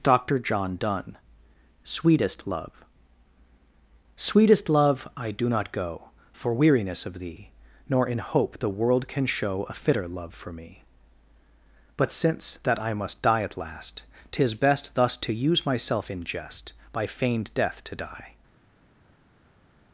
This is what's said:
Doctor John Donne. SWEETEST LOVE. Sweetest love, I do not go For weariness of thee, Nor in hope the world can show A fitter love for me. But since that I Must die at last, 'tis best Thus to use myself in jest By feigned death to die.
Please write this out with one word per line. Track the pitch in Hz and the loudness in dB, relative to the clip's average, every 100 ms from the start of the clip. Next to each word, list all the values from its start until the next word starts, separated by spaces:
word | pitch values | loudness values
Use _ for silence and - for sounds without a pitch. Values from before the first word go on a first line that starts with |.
Doctor | 143 127 - 139 | 6 4 4 -2
John | - 107 95 92 | 0 -2 -2 -2
Donne. | 110 98 - - _ - _ _ _ _ | -2 -2 -6 -16 _ -20 _ _ _ _
SWEETEST | - - 165 156 101 - - | -8 0 4 4 2 -2 -6
LOVE. | 85 85 - - _ _ _ _ _ _ _ _ _ _ _ _ | -6 -8 -18 -20 _ _ _ _ _ _ _ _ _ _ _ _
Sweetest | - - 208 214 208 - | 0 4 6 8 6 6
love, | 151 147 131 - | 4 4 2 -6
I | - 117 | -8 -8
do | 104 120 | -2 0
not | 113 101 | 0 -2
go | 104 87 82 - _ _ | -4 -6 -8 -14 _ _
For | - 120 | -6 -4
weariness | 117 156 131 95 87 | 4 6 6 2 -4
of | 101 90 | -6 -8
thee, | 90 82 104 - - - - | -10 -12 -20 -20 -20 -20 -2
Nor | 131 120 | 0 2
in | 117 | -2
hope | - 147 113 - | 0 2 2 -2
the | 110 | -4
world | 98 117 127 127 | 0 2 2 0
can | - 131 | -4 -2
show | - 104 95 - | -2 -2 -4 -6
A | |
fitter | - - 123 87 | -2 0 0 -2
love | 90 85 | -8 -10
for | - - | -12 -12
me. | 82 85 92 _ _ _ _ _ _ _ _ _ _ _ - | -12 -14 -20 _ _ _ _ _ _ _ _ _ _ _ -2
But | 135 | 0
since | - 165 - - - | 2 0 0 -6 -4
that | 131 117 | -2 -2
I | 110 | -2
Must | 104 98 - | -4 -4 0
die | 120 113 | 2 2
at | 98 90 | 0 -6
last, | 82 80 - - - - - | -10 -10 -12 -14 -18 -20 -10
'tis | - 131 | 0 0
best | 110 139 139 - | 2 2 2 0
Thus | - 123 - | 0 2 0
to | - | -4
use | 113 139 170 147 | -2 0 0 0
myself | 123 - 113 - | -2 0 -2 -2
in | 92 | -8
jest | 87 87 78 - - - - | -6 -8 -8 -10 -10 -20 -8
By | 117 | -4
feigned | 107 - 123 117 101 | -4 0 0 0 -2
death | - 101 - | 0 -2 -2
to | - | -14
die. | - 85 - - _ _ _ _ _ _ _ _ _ _ _ _ _ _ _ _ | -10 -10 -12 -20 _ _ _ _ _ _ _ _ _ _ _ _ _ _ _ _